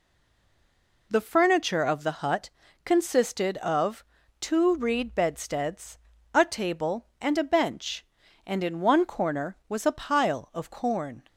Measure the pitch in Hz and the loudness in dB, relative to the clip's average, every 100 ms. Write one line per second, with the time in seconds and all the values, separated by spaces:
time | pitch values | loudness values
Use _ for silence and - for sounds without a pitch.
0 | _ _ _ _ _ _ _ _ _ _ | _ _ _ _ _ _ _ _ _ _
1 | _ 220 - 330 359 359 - 170 143 151 | _ -2 2 4 6 4 2 0 0 0
2 | 156 151 143 180 - _ _ _ - 349 | -2 -2 -2 -2 -4 _ _ _ 2 2
3 | 330 262 233 - 190 190 - 151 180 226 | 4 2 0 -2 -4 -2 -2 0 0 -4
4 | _ _ _ _ - 320 349 339 233 233 | _ _ _ _ -2 2 4 2 0 -2
5 | 240 - 170 147 - 147 147 185 - - | -2 0 0 -2 -6 -4 -4 -6 -20 -20
6 | _ _ _ 285 320 - 185 165 156 208 | _ _ _ 2 2 0 -4 -2 -4 -4
7 | _ _ 277 302 302 330 208 110 - - | _ _ -2 0 2 2 0 -4 -10 -10
8 | _ _ _ _ - 196 175 170 190 302 | _ _ _ _ -6 -4 -4 0 2 4
9 | 359 - 170 143 151 - _ 214 302 - | 2 -2 -2 -2 -6 -10 _ -2 -2 -4
10 | - 294 233 135 143 170 156 - 247 214 | -2 2 2 0 -6 -10 -10 -6 -4 -2
11 | 143 113 _ | -6 -10 _